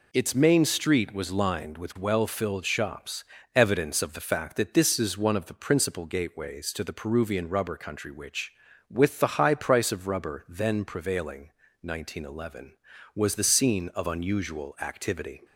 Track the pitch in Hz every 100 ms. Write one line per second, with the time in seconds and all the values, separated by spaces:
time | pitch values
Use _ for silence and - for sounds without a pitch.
0 | _ 127 123 123 156 170 151 - 156 143
1 | 98 98 87 95 98 85 78 78 85 95
2 | 98 110 107 - 107 98 - - 101 -
3 | - - - - - 127 107 92 78 -
4 | 80 76 - 85 78 - 104 160 156 -
5 | 107 95 107 104 - 85 - 143 - -
6 | 82 92 85 - 73 69 - - 95 -
7 | 110 117 107 98 85 98 87 80 - 71
8 | 73 71 71 - - _ - - _ 110
9 | 143 - 123 - 147 147 - 123 113 98
10 | 92 95 82 71 - 87 107 107 95 90
11 | 85 92 76 69 71 _ _ _ 85 80
12 | 78 85 73 76 82 65 67 _ - -
13 | - - 101 101 101 - 131 101 87 -
14 | 87 85 87 101 85 78 71 - 73 -
15 | - 82 73 67 -